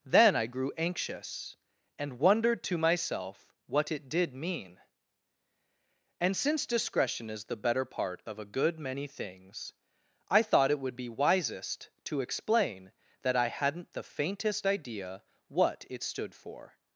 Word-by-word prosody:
Then 205 +10 +8
I 110 - +2
grew 130 +3 -3
anxious, 170 +2 -3 0.4
and 145 -3 -5
wondered 225 - +5
to 180 - 0
myself 160 - 0
what 150 +2 +1
it 145 -3 -4
did 170 -2 +1
mean; 130 - -5 1.4
and 180 +2 +2
since 295 +7 +2
discretion 130 - 0
is 110 -1 -7
the - - -6
better 125 +3 +2
part 95 -7 -4
of 110 -1 -8
a 105 - -7
good 140 +10 0
many 140 -1 -4
things, 95 -9 -9 0.5
I 210 - +7
thought 145 -11 +5
it 145 - +2
would 130 -2 -4
be 125 0 -6
wisest 140 - 0
to 145 - -1
explain 125 - 0 0.3
that 130 0 +1
I 120 -1 +4
hadn't 145 +7 -2
the - - -5
faintest 200 +6 -2
idea 110 - -2 0.3
what - - +1
it - - -8
stood - - -4
for. - - -15
140 Hz, 150 wpm, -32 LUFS, 115-175 Hz, 1.4 s, Then